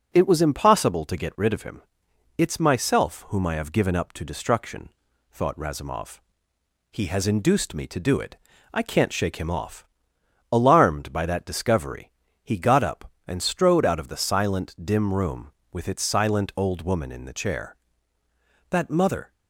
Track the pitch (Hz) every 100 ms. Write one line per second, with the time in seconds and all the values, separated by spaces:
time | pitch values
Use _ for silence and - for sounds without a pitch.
0 | _ 180 185 160 165 135 214 214 117 85
1 | 78 85 82 - 107 104 - - _ _
2 | _ _ _ - 160 - 156 127 - 240
3 | 117 - - 101 87 78 78 110 95 87
4 | - - 80 73 - 117 - - - _
5 | _ _ _ - 82 - 76 69 71 60
6 | - - _ _ _ _ _ _ _ -
7 | 90 95 95 104 101 196 - 78 67 -
8 | 87 123 50 - _ _ _ - 233 -
9 | 135 - 90 - 80 87 - - _ _
10 | _ _ _ _ _ 120 123 165 110 73
11 | 67 76 85 87 - - - 110 69 -
12 | - _ _ _ - 104 113 135 95 -
13 | - _ - 90 - - 180 170 107 80
14 | 67 - - 98 104 95 87 - 85 107
15 | 104 95 90 64 64 _ _ 87 80 92
16 | - 104 107 104 98 - 98 90 85 92
17 | 65 64 64 - - 67 - - _ _
18 | _ _ _ _ _ _ _ 180 - 160
19 | 185 110 - _